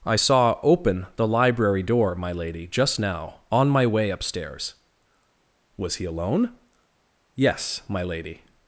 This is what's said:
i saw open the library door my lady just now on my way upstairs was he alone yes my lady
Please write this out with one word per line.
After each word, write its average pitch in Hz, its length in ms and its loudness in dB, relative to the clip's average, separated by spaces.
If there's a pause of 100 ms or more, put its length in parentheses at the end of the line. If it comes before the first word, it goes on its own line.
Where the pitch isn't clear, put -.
i 113 120 0
saw 120 500 4
open 95 440 2 (100)
the 113 100 0
library 113 560 2
door 104 320 2
my 90 160 -6
lady 85 360 -6
just - 320 0
now 87 420 -6 (100)
on 135 180 4
my 135 160 4
way 110 240 0
upstairs - 680 -8 (1000)
was 90 200 -6
he 95 80 -6
alone 90 500 -2 (800)
yes - 540 -2
my 95 140 -4
lady 85 400 -8 (240)